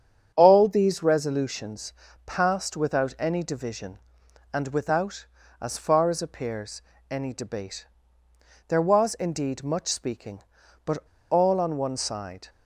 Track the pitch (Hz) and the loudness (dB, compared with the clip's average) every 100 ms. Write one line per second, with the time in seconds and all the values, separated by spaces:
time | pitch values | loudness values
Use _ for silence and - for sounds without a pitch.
0 | _ _ _ - 175 196 208 202 196 175 | _ _ _ 8 10 10 6 4 2 2
1 | 160 156 147 139 135 - 107 107 - _ | 2 2 0 -2 -4 -6 -10 -12 -16 _
2 | - - - - 180 190 - 160 151 143 | -20 -20 -12 -2 0 0 -6 -4 -2 0
3 | 135 - 160 175 165 135 123 110 98 98 | -2 -2 -4 -2 -6 -8 -8 -8 -12 -14
4 | _ _ _ _ _ 139 139 147 - 160 | _ _ _ _ _ -6 -4 -4 0 0
5 | 202 - - _ - _ 123 - - 156 | 0 -10 -20 _ -20 _ -10 -8 2 4
6 | 170 170 165 - 123 110 107 - _ _ | 4 -2 -8 -8 -6 -6 -10 -16 _ _
7 | _ 135 135 120 107 110 98 - - _ | _ -6 -6 -8 -8 -8 -8 -14 -18 _
8 | _ _ _ _ _ _ _ 165 170 208 | _ _ _ _ _ _ _ 0 4 4
9 | 226 - 180 160 139 131 139 165 - - | 2 -2 -6 -4 -4 -4 -6 -6 -4 -6
10 | 127 113 107 98 _ _ _ _ - 147 | -6 -8 -12 -16 _ _ _ _ -6 -6
11 | _ _ _ 170 185 190 175 147 135 131 | _ _ _ 2 4 2 -2 -2 -4 -4
12 | - 107 98 92 - _ | -6 -8 -10 -14 -20 _